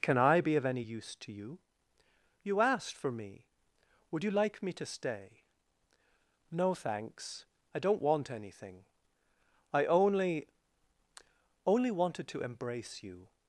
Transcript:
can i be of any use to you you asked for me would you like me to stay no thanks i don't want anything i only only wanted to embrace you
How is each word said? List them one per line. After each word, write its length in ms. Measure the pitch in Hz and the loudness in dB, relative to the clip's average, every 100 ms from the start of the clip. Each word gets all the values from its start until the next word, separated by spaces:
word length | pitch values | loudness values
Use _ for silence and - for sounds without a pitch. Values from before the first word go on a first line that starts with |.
can 160 | - 127 | 4 6
i 240 | 131 170 | 6 6
be 140 | 156 | 4
of 100 | 151 | 0
any 160 | 131 127 | 0 -4
use 340 | 113 113 - - | -6 -10 -12 -16
to 160 | - | -14
you 260 | 101 104 175 _ _ _ _ _ _ _ _ | -12 -12 -14 _ _ _ _ _ _ _ _
you 200 | 202 202 | -2 2
asked 340 | 247 233 - - | 4 2 -4 -6
for 160 | 139 | -4
me 320 | 117 101 98 _ _ _ _ _ _ _ | -4 -10 -14 _ _ _ _ _ _ _
would 120 | 160 | -4
you 60 | 208 | 0
like 320 | 196 214 - | 2 0 0
me 100 | 185 | -8
to 140 | 170 131 | -6 -10
stay 560 | - 139 104 95 _ _ _ _ _ _ _ _ _ _ _ _ | -6 -6 -6 -10 _ _ _ _ _ _ _ _ _ _ _ _
no 240 | 165 185 | 0 0
thanks 720 | 180 127 104 110 - - - - _ _ | 0 -4 -4 -6 -12 -14 -14 -18 _ _
i 60 | 156 | -2
don't 200 | 185 - | 0 2
want 300 | 143 151 127 | 2 2 0
anything 560 | 117 101 - 98 92 104 _ _ _ _ _ _ _ _ | -8 -10 -14 -16 -16 -20 _ _ _ _ _ _ _ _
i 100 | 147 | 2
only 640 | - 170 202 196 185 156 - _ _ _ _ _ _ - _ _ _ _ - | 6 6 6 4 2 -2 -6 _ _ _ _ _ _ -20 _ _ _ _ 2
only 260 | 226 254 | 4 2
wanted 360 | 185 175 160 147 | 2 0 -2 -8
to 140 | - | -6
embrace 640 | 123 117 123 120 110 - | -6 -6 -6 -6 -8 -14
you 240 | 101 90 92 _ | -12 -14 -18 _